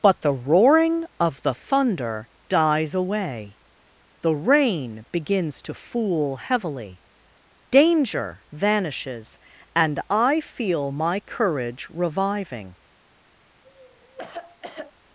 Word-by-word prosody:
But 200 -3 +5
the 145 -2 +2
roaring 275 - +5
of 165 -5 0
the - - 0
thunder 130 - -1 0.2
dies 155 0 +2
away, 180 - -4 0.6
the 160 -2 +2
rain 155 - +2
begins 170 -2 -2
to - - -7
fool 170 - -2
heavily, 135 - -4 0.7
danger 295 -1 +4
vanishes, 150 - -2 0.4
and 155 -4 +3
I 245 +10 +3
feel 175 - -3
my 165 +7 -1
courage 140 - -3
reviving. 170 - -4
170 Hz, 85 wpm, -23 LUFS, 135-210 Hz, 0.7 s, But